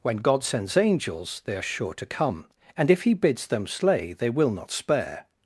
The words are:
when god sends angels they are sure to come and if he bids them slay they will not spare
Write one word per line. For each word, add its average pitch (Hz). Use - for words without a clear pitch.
when 113
god 135
sends 101
angels 147
they 107
are 95
sure -
to -
come 110
and 151
if 180
he 233
bids 156
them 104
slay 101
they 117
will 131
not 92
spare -